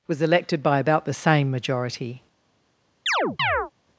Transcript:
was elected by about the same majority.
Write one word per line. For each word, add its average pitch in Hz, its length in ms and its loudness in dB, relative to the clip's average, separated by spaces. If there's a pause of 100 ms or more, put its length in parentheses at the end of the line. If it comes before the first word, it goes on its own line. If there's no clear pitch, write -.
was 151 140 -4
elected 160 420 0
by 143 160 4
about 156 280 2
the 139 80 -4
same 147 380 4
majority. 123 720 -4 (1800)